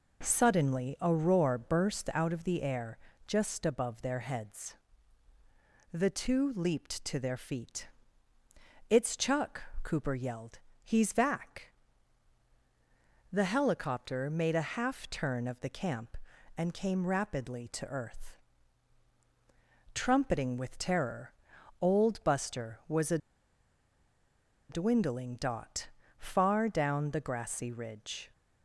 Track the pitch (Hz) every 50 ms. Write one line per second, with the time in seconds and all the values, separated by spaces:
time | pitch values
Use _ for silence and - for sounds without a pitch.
0 | _ _ _ _ - - - - 247 233 190 180 143 135 131 131 127 131 139 -
1 | - 175 170 160 156 175 185 185 156 131 123 120 117 - 165 170 185 214 - -
2 | - - - 156 165 170 175 165 165 185 175 - - 139 131 120 117 113 - -
3 | - - _ _ - - - 208 214 - - - - 165 127 - 127 123 110 -
4 | - 127 127 123 113 127 139 117 107 101 - - - - - _ _ _ - _
5 | _ _ - _ _ - - - - - _ _ _ _ _ - - _ - 165
6 | 190 196 - - - - 254 262 277 285 247 196 170 180 165 - - - - -
7 | - - - 139 120 127 127 120 - - 143 123 113 - _ - - - - -
8 | - _ _ _ _ _ _ _ _ _ - - - - - - - - 214 240
9 | 226 - - - - - 269 294 269 - - - - - - - - - 175 147
10 | - 143 135 127 127 127 117 113 113 117 - - - - - _ - - 226 220
11 | 220 - - - 240 285 240 - - - _ - - - _ _ _ _ _ _
12 | _ _ _ _ _ _ _ _ _ _ _ _ _ _ _ _ _ _ _ _
13 | _ _ _ _ _ - 180 196 202 175 208 277 285 240 170 - - 147 123 123
14 | _ - 135 127 131 147 156 165 165 165 160 165 151 - - 233 233 262 262 -
15 | - - - - - 139 127 120 120 123 123 _ - 135 - - - 185 135 110
16 | 113 - - - - - - - - - - - 165 175 - - - 190 185 185
17 | 180 180 190 190 208 - - 139 120 127 123 120 120 - - - - - 139 135
18 | 117 113 - - - - - - _ _ _ _ _ _ _ _ _ _ _ _
19 | _ _ _ _ _ _ _ _ _ _ _ _ _ _ _ _ _ - - -
20 | - 247 254 277 269 - 170 143 135 127 123 123 131 - - - - - 180 175
21 | 143 117 117 117 123 - _ _ _ _ - - - - - _ 180 180 196 208
22 | 220 226 208 - - 160 143 139 - - - 127 117 113 110 - _ - 156 160
23 | 156 - 170 151 _ _ _ _ _ _ _ _ _ _ _ _ _ _ _ _
24 | _ _ _ _ _ _ _ _ _ _ _ _ _ - - 170 175 226 240 233
25 | 190 147 120 123 127 123 123 120 - 131 117 110 107 - _ - - - - -
26 | _ - _ _ - - - 196 185 196 208 214 226 226 - 165 147 143 143 143
27 | 147 147 139 156 147 - 127 117 117 - - - 123 120 120 117 117 113 110 107
28 | _ - - - - - _ _ _ _ _ _